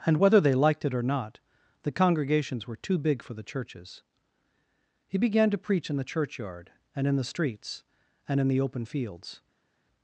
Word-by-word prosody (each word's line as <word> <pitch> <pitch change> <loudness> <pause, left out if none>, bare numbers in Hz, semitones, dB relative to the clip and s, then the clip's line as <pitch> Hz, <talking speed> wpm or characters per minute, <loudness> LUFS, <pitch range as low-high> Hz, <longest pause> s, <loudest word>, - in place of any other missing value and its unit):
And 160 -2 +4
whether 200 +2 +8
they 145 -6 +4
liked 150 +3 +3
it 135 - -1
or 125 - 0
not, 125 -4 -3 0.4
the 150 - -3
congregations 150 - +1
were 115 - -8
too 185 - -1
big 145 -5 0
for 120 - -11
the 110 -1 -11
churches. 100 -7 -10 1.1
He 195 - -2
began 220 0 +4
to 205 - 0
preach 185 -4 -2
in 145 - -1
the 135 - -2
churchyard, 100 - -6 0.3
and 140 0 0
in 140 - +2
the 135 - 0
streets, 130 -5 -5 0.4
and 140 0 +1
in 135 - +2
the 135 0 +2
open 130 -3 -3
fields. 115 - -8
140 Hz, 185 wpm, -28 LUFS, 125-160 Hz, 1.1 s, whether